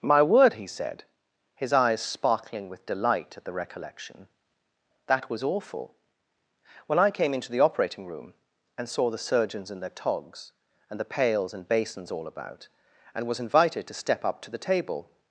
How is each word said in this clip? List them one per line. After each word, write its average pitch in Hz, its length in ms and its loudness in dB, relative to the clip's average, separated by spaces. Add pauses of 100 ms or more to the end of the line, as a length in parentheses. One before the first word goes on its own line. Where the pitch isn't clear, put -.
"My 147 220 6
word," 233 300 8
he 107 120 -10
said, - 380 -8 (500)
his 127 180 -4
eyes 123 300 4
sparkling 107 680 -2
with 92 180 -14
delight 101 500 0
at - 80 -18
the 90 80 -6
recollection, 87 760 -10 (760)
"that 131 240 0
was 117 140 -4
awful, 151 500 -6 (960)
when 151 100 2
I 190 140 4
came 147 240 0
into 123 160 -6
the 120 80 -2
operating 107 480 2
room, 78 260 -12 (460)
and 123 100 -8
saw 123 220 0
the 110 80 -6
surgeons 107 500 0
in 98 100 -10
their 92 140 -8
togs, 78 600 -6 (360)
and 104 100 -12
the 110 60 -4
pails 110 480 0
and 92 140 -12
basins 107 440 0
all 80 140 -6
about, 71 420 -12 (460)
and 117 140 -4
was 117 120 -2
invited 127 480 4
to - 60 -14
step - 320 -2
up - 160 -2
to - 100 -14
the 113 60 -8
table!" 104 540 -2 (200)